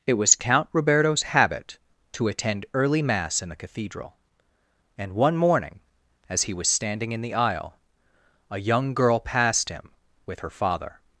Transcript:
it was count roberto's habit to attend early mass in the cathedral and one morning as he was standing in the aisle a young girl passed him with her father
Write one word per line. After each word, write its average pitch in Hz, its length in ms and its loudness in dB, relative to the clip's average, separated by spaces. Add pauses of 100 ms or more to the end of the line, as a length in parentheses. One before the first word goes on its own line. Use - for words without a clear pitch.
it 131 60 4
was 104 220 4
count 131 380 2
roberto's 151 500 2
habit - 540 0 (360)
to 113 140 -2
attend 104 460 -4
early 139 280 2
mass 101 400 0
in 90 80 -10
the 80 60 -10
cathedral - 640 -10 (800)
and 98 160 -8
one 143 240 2
morning 165 420 2 (480)
as 90 160 -2
he 104 100 -4
was 90 140 -4
standing 110 440 -2
in 113 100 -4
the 117 140 -6
aisle 101 420 -2 (720)
a 101 80 -6
young 117 360 0
girl 120 260 4
passed - 500 0
him - 220 -14 (340)
with 92 140 -8
her - 100 -8
father 85 520 -2 (180)